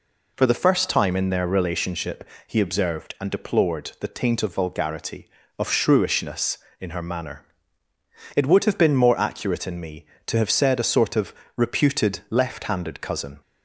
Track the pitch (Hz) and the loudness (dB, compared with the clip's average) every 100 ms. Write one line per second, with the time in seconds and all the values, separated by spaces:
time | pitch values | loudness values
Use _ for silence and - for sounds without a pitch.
0 | _ _ _ - 127 120 180 185 - 131 | _ _ _ 0 2 4 2 2 0 2
1 | 98 92 95 92 87 98 87 85 - 87 | 2 2 0 0 0 0 0 -2 -4 -6
2 | 90 82 - - _ 110 95 92 90 80 | -8 -10 -14 -20 _ 0 0 0 -2 -4
3 | - - 98 98 - 113 92 80 - - | -10 -10 -6 -6 0 2 2 -2 -8 -10
4 | - - 123 117 101 - 92 87 78 78 | -10 -2 -2 0 -2 -2 -2 -2 -4 -4
5 | - 87 - _ _ - - - - 139 | -10 -12 -16 _ _ -8 -4 -2 4 4
6 | 90 - 78 73 - - _ _ 90 87 | 4 -2 -4 -6 -6 -6 _ _ -8 -8
7 | 85 87 80 73 _ _ _ _ _ _ | -6 -6 -8 -12 _ _ _ _ _ _
8 | _ _ - - 135 190 202 - 160 139 | _ _ -2 -2 4 4 4 4 4 6
9 | 123 101 101 - 101 87 - 87 82 76 | 6 4 0 -2 -4 -2 -4 -6 -8 -12
10 | _ _ - 113 107 - 135 127 117 127 | _ _ -2 0 0 2 2 0 0 2
11 | 113 110 98 - - - 120 - 143 - | 2 0 -4 -10 -14 -2 -2 2 0 2
12 | 107 98 _ 120 127 - - 92 82 73 | 0 -2 _ 0 0 -4 -4 -4 -4 -8
13 | - 85 73 71 _ _ | -6 -6 -6 -14 _ _